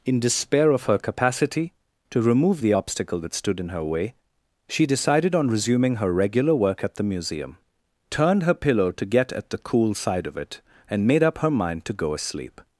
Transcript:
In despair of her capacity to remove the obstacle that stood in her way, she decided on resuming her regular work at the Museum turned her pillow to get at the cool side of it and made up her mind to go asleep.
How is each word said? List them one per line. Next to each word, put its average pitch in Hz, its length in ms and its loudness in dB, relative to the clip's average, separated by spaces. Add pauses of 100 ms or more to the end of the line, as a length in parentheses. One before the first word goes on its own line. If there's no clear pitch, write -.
In 127 160 0
despair 143 520 2
of 131 140 0
her 104 120 4
capacity 143 760 -2 (360)
to 120 140 0
remove 139 400 4
the 107 120 2
obstacle 95 500 -2
that 82 140 -8
stood 95 240 -4
in 87 120 -8
her 85 140 -6
way, 80 300 -4 (540)
she - 160 0
decided 151 500 0
on 147 160 2
resuming 120 460 2
her 101 160 0
regular 107 420 2
work 98 300 0
at 98 120 -6
the 104 80 -4
Museum 85 540 -6 (500)
turned 175 360 2
her 170 100 2
pillow 104 380 2
to - 120 -6
get 117 280 0
at - 180 -8
the 107 80 -6
cool 113 340 0
side 92 360 -4
of 71 80 -10
it - 240 -10 (280)
and 104 200 2
made 156 160 4
up 160 140 0
her 156 120 0
mind 87 340 -2
to - 80 -6
go 80 220 -4
asleep. - 460 -10 (200)